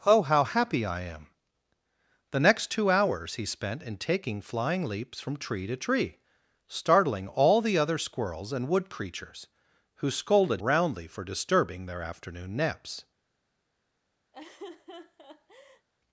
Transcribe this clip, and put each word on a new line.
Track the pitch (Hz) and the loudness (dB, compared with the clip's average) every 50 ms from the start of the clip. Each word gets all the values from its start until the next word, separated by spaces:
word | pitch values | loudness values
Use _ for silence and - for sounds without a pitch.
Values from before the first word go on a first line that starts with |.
| - | 8
Oh, | 202 214 226 170 | 8 6 6 6
how | 135 156 147 139 | 6 4 4 4
happy | - - 233 240 240 - 127 107 | 4 2 0 0 2 0 -2 0
I | 95 87 90 | -2 -4 -4
am." | 90 87 82 78 76 _ _ _ _ _ _ _ _ _ _ _ _ _ _ _ _ _ _ _ _ _ | -6 -8 -10 -12 -16 _ _ _ _ _ _ _ _ _ _ _ _ _ _ _ _ _ _ _ _ _
The | - 135 | 0 6
next | 143 190 226 - - - | 6 6 6 4 0 -4
two | - 226 214 196 | -2 2 4 4
hours | 185 196 208 180 104 82 82 - - | 4 4 4 2 0 -4 -6 -8 -8
he | - 104 | -6 -6
spent | - - _ 113 101 110 160 175 | -6 -6 _ -4 -6 -6 -6 -8
in | 123 104 | -10 -10
taking | 95 - - 170 190 - 127 107 104 | -6 -2 -2 -2 -2 -2 -6 -6 -6
flying | - - - 113 117 139 175 190 175 | -8 -6 -4 -2 -2 0 -2 -2 -2
leaps | 117 101 101 123 _ - - | -4 -4 -6 -8 _ -12 -12
from | - 131 143 | -8 -8 -8
tree | 143 - - 117 95 95 | -8 -6 -6 -4 -4 -4
to | 98 123 | -6 -6
tree, | - - - 262 262 160 87 - _ _ _ _ _ _ _ _ _ _ | -6 -2 -2 0 0 0 -4 -6 _ _ _ _ _ _ _ _ _ _
startling | _ - - - - 165 190 190 147 107 95 95 | _ -12 -4 4 6 6 6 6 4 -2 -2 -6
all | 95 - 139 135 156 196 233 | -6 2 4 6 6 6 4
the | 220 226 196 | 4 2 2
other | 165 151 156 165 147 | 2 2 2 0 -4
squirrels | - - - - 113 92 82 80 95 107 | -4 -6 -4 -4 -4 -4 -4 -6 -8 -6
and | 135 123 127 | -4 -4 -2
wood | 139 175 190 185 - | 0 0 0 0 -4
creatures, | - - 107 90 - - - - - - - _ _ _ _ _ _ _ _ _ _ | -8 -8 -8 -8 -8 -12 -14 -14 -16 -20 -20 _ _ _ _ _ _ _ _ _ _
who | _ - 143 | _ -4 -2
scolded | - - - - 208 202 190 156 113 - | -2 -4 0 4 4 4 4 4 0 -2
roundly | 101 120 143 160 180 165 120 85 85 | 2 2 2 2 2 0 -2 -6 -10
for | 85 - - 92 | -12 -10 -10 -8
disturbing | 92 95 - - - 185 185 131 82 85 90 92 | -6 -6 -6 -2 2 4 2 2 2 -4 -10 -8
their | 90 90 90 82 | -8 -8 -6 -6
afternoon | 82 85 - - 92 85 87 90 92 101 | -8 -10 -10 -12 -12 -12 -10 -10 -6 -2
naps. | 127 160 147 95 - - - - - - _ _ _ _ _ _ _ _ _ _ _ _ _ _ _ _ _ _ _ _ _ _ _ _ _ _ 262 311 339 - - 381 370 339 _ _ - 370 349 339 _ _ _ 294 269 302 _ _ _ 415 523 554 554 523 _ _ _ _ _ _ _ | -2 -2 -2 -2 -6 -12 -14 -14 -14 -16 _ _ _ _ _ _ _ _ _ _ _ _ _ _ _ _ _ _ _ _ _ _ _ _ _ _ -18 -18 -18 -16 -16 -14 -14 -14 _ _ -18 -16 -16 -18 _ _ _ -20 -20 -20 _ _ _ -20 -20 -20 -20 -20 _ _ _ _ _ _ _